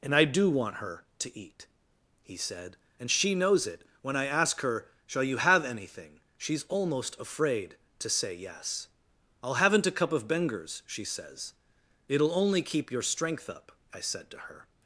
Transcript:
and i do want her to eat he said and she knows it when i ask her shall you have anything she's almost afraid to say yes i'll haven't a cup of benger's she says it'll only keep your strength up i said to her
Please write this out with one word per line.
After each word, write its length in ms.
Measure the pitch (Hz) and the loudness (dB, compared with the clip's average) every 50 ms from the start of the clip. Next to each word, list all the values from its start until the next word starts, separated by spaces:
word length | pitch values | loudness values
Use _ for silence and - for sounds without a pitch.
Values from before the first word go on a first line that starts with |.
and 140 | - 135 143 | -2 4 6
i 100 | 147 160 | 6 6
do 240 | 147 127 185 202 190 | 6 6 4 4 4
want 280 | 147 135 117 104 - | 4 2 0 -2 -4
her 280 | - 107 95 85 - _ _ _ _ | -6 -8 -8 -10 -12 _ _ _ _
to 180 | - 123 - | -8 -8 -8
eat 300 | 110 98 78 _ - - _ _ _ _ _ _ _ _ _ _ _ _ | -12 -14 -14 _ -20 -20 _ _ _ _ _ _ _ _ _ _ _ _
he 120 | - 95 | -14 -10
said 420 | 87 - - 101 87 90 90 - _ _ _ _ _ | -8 -6 -8 -8 -8 -12 -14 -16 _ _ _ _ _
and 100 | 123 120 | -2 -2
she 240 | - - - 202 196 | 0 2 2 2 4
knows 320 | 180 180 196 202 175 - | 4 6 6 6 4 4
it 160 | 101 82 - - _ _ _ | 0 -6 -10 -16 _ _ _
when 140 | - 135 139 | -6 -2 0
i 100 | 135 139 | 0 0
ask 360 | 139 143 156 165 156 - - | 0 0 0 0 0 0 0
her 260 | - 127 113 107 - - _ _ _ | -2 -2 -2 -2 -6 -10 _ _ _
shall 180 | - - 135 135 | -6 -2 -2 0
you 140 | 135 131 | 0 0
have 260 | 117 131 170 185 180 147 | 2 4 6 6 6 4
anything 580 | 127 120 107 98 - - - 82 76 76 - _ _ _ | 0 -6 -8 -10 -12 -14 -16 -16 -16 -20 -20 _ _ _
she's 260 | _ - - 156 143 - | _ -4 -4 -4 -4 -2
almost 560 | - 180 202 196 175 143 131 117 - - - | -2 -2 0 0 0 0 -2 -2 -4 -8 -10
afraid 580 | - - - - 156 147 123 110 92 - - _ _ _ _ _ | -12 -12 -2 0 0 0 2 -2 -4 -6 -14 _ _ _ _ _
to 100 | - 110 | -4 -2
say 240 | - - - 101 90 | -2 -2 -2 -4 -6
yes 540 | 87 92 92 82 - - - - - - - _ _ _ _ _ _ _ _ _ _ - | -10 -10 -12 -12 -10 -8 -8 -8 -8 -10 -14 _ _ _ _ _ _ _ _ _ _ -6
i'll 120 | 123 135 | -4 2
haven't 320 | 117 185 196 208 208 - | 4 6 6 6 6 4
a 40 | 185 | 4
cup 200 | - - 175 143 | 2 2 0 2
of 160 | 160 139 110 | 2 -2 0
benger's 540 | 110 160 170 175 151 113 90 80 80 - - _ | 0 0 2 2 0 -2 -4 -6 -10 -12 -12 _
she 180 | - - - 101 | -10 -10 -8 -8
says 500 | - - - 82 71 67 - - - _ _ _ _ _ _ _ _ _ _ _ | -8 -8 -8 -10 -14 -14 -12 -14 -14 _ _ _ _ _ _ _ _ _ _ _
it'll 260 | - 139 143 151 156 - | -2 2 2 2 2 4
only 280 | 185 196 202 196 180 | 2 2 4 2 2
keep 300 | - - - 151 139 - | 0 0 -2 -2 -2 0
your 100 | 123 123 | -4 -2
strength 480 | - - - - 165 160 160 - - - | -2 -2 -2 -2 -2 -2 -4 -6 -6 -10
up 220 | 87 - _ - - _ _ _ - | -12 -12 _ -20 -20 _ _ _ -12
i 60 | 98 | -8
said 320 | - - - 90 - _ | -6 -6 -6 -6 -10 _
to 60 | - | -16
her 300 | - - - - - - _ _ _ _ | -14 -14 -14 -16 -18 -20 _ _ _ _